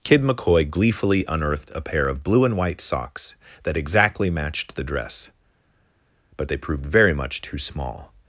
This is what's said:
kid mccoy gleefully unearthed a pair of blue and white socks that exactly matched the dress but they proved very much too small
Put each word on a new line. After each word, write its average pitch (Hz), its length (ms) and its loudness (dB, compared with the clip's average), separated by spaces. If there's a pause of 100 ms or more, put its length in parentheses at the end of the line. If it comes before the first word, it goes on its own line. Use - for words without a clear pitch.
kid 147 200 6
mccoy 90 440 2
gleefully 98 600 2
unearthed 76 480 -2
a - 60 -6
pair 73 260 -2
of 69 160 -4
blue 120 200 4
and 117 140 2
white 90 240 -2
socks - 540 -4 (280)
that - 140 -2
exactly 95 540 0
matched 76 420 -4
the 71 100 -6
dress 67 460 -6 (1080)
but - 120 -4
they - 80 -2
proved 69 300 -4
very 95 280 6
much 67 280 -4
too - 160 -8
small 62 540 -6 (160)